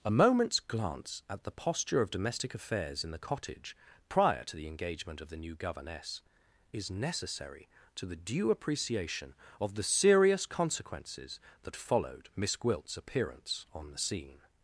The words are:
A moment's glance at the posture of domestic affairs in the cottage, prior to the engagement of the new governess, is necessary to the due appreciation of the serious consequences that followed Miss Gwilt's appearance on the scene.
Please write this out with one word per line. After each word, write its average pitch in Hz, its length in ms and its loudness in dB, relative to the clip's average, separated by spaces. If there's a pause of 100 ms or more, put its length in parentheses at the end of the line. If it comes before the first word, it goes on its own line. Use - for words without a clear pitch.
A 107 60 0
moment's 226 540 6
glance 92 640 -4
at - 160 -8
the - 80 -6
posture - 480 0
of 104 100 4
domestic 110 440 -2
affairs 85 500 -2
in 80 80 -6
the - 140 -10
cottage, - 500 -6 (320)
prior 139 380 4
to - 100 -10
the 78 100 -6
engagement 80 540 -6
of 76 80 -10
the 80 80 -10
new 80 220 -8
governess, 80 640 -8 (500)
is 104 180 -6
necessary 92 760 -6 (280)
to 95 100 -8
the 87 100 -6
due 123 340 0
appreciation 101 840 0 (260)
of 101 160 -2
the 107 80 -2
serious 196 600 6
consequences - 920 -4 (260)
that - 120 -8
followed 71 580 0
Miss 98 220 0
Gwilt's - 400 -2
appearance - 760 -4
on 76 180 -10
the 69 60 -10
scene. 69 420 -4 (240)